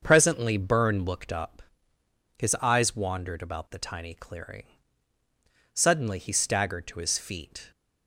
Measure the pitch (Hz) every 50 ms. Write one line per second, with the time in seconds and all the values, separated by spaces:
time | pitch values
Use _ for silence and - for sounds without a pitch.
0 | - - 156 160 151 175 160 - 117 113 110 101 92 90 117 113 117 110 104 98
1 | 90 92 90 - - - - 82 80 - _ - - _ _ _ _ _ _ _
2 | _ _ _ _ _ _ _ - - 101 - - 131 120 120 120 120 - - 110
3 | 101 92 92 92 90 92 87 80 90 85 82 80 - _ - - - - - 85
4 | 85 85 82 _ - - - 85 - - 101 101 - _ _ _ _ _ _ _
5 | _ _ _ _ _ _ _ _ _ _ _ _ _ _ _ - - 165 175 160
6 | 127 107 95 90 - - 98 - - - 110 98 101 90 92 87 85 - - 87
7 | 85 82 - - - - 101 85 73 _ _ - - - _ _ _ _ _ _
8 | _